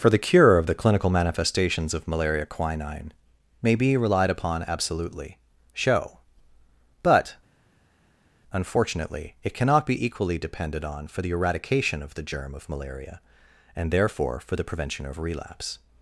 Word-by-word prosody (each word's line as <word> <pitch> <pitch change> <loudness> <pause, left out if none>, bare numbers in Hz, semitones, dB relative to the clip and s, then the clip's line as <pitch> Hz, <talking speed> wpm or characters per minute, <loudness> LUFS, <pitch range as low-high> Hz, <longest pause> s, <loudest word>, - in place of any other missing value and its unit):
For 115 - +8
the 110 - +5
cure 175 - +8
of 85 - +2
the - - +1
clinical 100 -4 +3
manifestations 85 -1 +1
of 80 0 -6
malaria 80 -2 -1
quinine 75 -4 -6 0.5
may 115 -1 +4
be 130 +3 +3
relied 95 -6 +3
upon 85 -2 -3
absolutely; 85 0 -5 0.4
show - - +1 0.9
but, - - +5 1.2
unfortunately, 95 -2 -2
it - - -4
cannot 145 +5 +4
be 125 -2 -1
equally 100 -8 -2
depended 80 -1 -7
on 75 0 -9
for - - -6
the 90 -1 -4
eradication 85 - 0
of 75 +2 -14
the 80 - -8
germ 70 -3 -8
of 70 - -16
malaria, 70 -3 -10 0.6
and 85 -1 -4
therefore 100 +5 +1
for - - -6
the - - -3
prevention - - -6
of 70 +4 -10
relapse. 80 -3 -7
85 Hz, 145 wpm, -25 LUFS, 75-95 Hz, 1.2 s, For